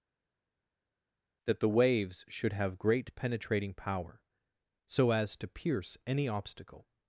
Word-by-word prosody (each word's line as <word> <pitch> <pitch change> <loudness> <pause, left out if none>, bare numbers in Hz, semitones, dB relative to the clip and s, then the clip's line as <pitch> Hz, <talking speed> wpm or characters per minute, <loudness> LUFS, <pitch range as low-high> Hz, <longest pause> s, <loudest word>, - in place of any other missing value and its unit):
That - - +1
the 110 - +4
waves 110 -5 +4
should 115 -3 -2
have 100 -2 -2
great 115 +5 +2
penetrating 110 -5 -2
power, 90 -3 -6 0.6
so 130 -3 +4
as 110 -2 +1
to - - -8
pierce - - -3
any 135 +2 +1
obstacle. 105 -2 -7
110 Hz, 120 wpm, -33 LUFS, 100-120 Hz, 0.6 s, the